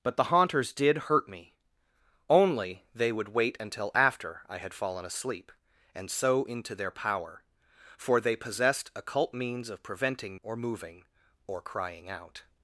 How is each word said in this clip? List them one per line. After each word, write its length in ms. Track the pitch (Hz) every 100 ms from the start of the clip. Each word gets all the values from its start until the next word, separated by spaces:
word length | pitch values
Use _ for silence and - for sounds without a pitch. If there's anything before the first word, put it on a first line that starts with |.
But 140 | 123 -
the 140 | 127
haunters 420 | 175 180 147 120
did 360 | - 143 151 -
hurt 200 | 151 -
me. 260 | 92 85 _ _ _ _ _ _ _ -
Only 540 | 165 196 127 92 92 _
they 180 | 117 117
would 180 | 110 104
wait 280 | 113 117 -
until 320 | 107 - 101
after 480 | - 135 - 85 85 -
I 100 | 92
had 160 | 95
fallen 320 | - 98 92
asleep, 460 | 90 - 131 92 - _ _ _ _
and 160 | - 95
so 360 | - 131 131
into 300 | 135 120 -
their 160 | 101 98
power, 520 | - 113 98 82 85 _ _ _ _ - -
for 240 | - 120
they 140 | 117 113
possessed 560 | 120 104 127 139 - -
occult 380 | - 139 160
means 360 | 127 123 123 113
of 140 | 95
preventing 540 | - 95 131 131 101 95
or 140 | 107 113
moving 500 | 120 107 82 87 _ _ _ _ -
or 140 | 90
crying 480 | - 101 90 85 87
out. 340 | 92 87 - _ _